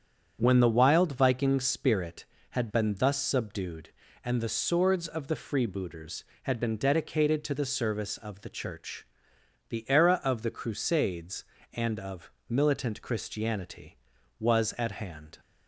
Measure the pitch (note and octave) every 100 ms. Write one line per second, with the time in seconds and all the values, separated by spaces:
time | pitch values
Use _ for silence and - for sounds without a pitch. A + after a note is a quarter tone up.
0 | _ _ _ - B2 B2+ A#2+ A2+ C3 D#3+
1 | F3 C3 C3 B2+ C#3 C3+ C3 - C3+ G2+
2 | E2+ - - _ _ B2+ A2+ A#2 A2 G2
3 | C3 C#3+ - C#3+ G#2+ - F#2 D#2+ D#2+ _
4 | - - A#2+ B2 A2 - - F3 F#3 F#3
5 | E3+ D#3+ C#3 D3+ - C#3 A#2 F#2+ F2+ D#2+
6 | D#2 - - _ - A#2 A2+ A2 C#3 D3+
7 | D#3 D#3 D3+ D3+ - C3+ C#3 - A2+ G#2+
8 | G#2 - G#2+ G2 - - G2+ E2 - -
9 | - _ _ _ _ _ _ A#2 A2+ C#3
10 | E3+ F3+ C3+ A#2+ A2+ - A#2+ G#2 - E3
11 | A2 F2 E2+ - - _ _ - A#2 G#2+
12 | G2 F#2 - _ _ A#2+ D3 C3+ B2 G#2
13 | - A2+ - G#2+ A2 G#2 F2+ - D2+ _
14 | _ _ _ _ A2 A2+ A2 - A#2 G2
15 | G2 D#2 D2+ - _ _